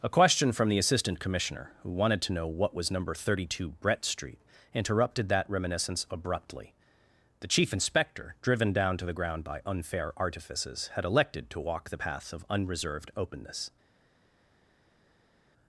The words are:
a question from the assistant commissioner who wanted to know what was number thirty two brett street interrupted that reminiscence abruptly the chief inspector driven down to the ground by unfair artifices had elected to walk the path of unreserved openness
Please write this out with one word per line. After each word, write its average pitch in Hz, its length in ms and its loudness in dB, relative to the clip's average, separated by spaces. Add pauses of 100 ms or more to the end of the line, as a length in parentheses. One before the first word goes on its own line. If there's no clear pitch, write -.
a 120 60 -2
question 160 420 6
from 110 180 4
the 101 100 6
assistant 98 400 2
commissioner - 540 -4 (100)
who 92 80 -6
wanted 104 320 4
to 101 100 -2
know 82 140 0
what 82 260 2
was 87 160 -2
number 92 240 0
thirty 95 380 0
two 87 180 -4
brett 101 340 0
street - 360 -6 (340)
interrupted 113 560 2
that 98 180 4
reminiscence 92 640 -2
abruptly 85 640 -6 (680)
the 107 60 -8
chief 175 240 2
inspector - 720 -2
driven 113 320 4
down 95 240 2
to 90 80 -6
the 87 80 -2
ground 82 300 -4
by 73 200 -8
unfair 87 540 -4
artifices 78 760 -4
had 95 100 -2
elected 90 460 0
to - 80 -6
walk 82 320 -4
the 78 80 -8
path 71 340 -6
of 80 180 -12
unreserved 87 680 -2
openness - 540 -8 (2000)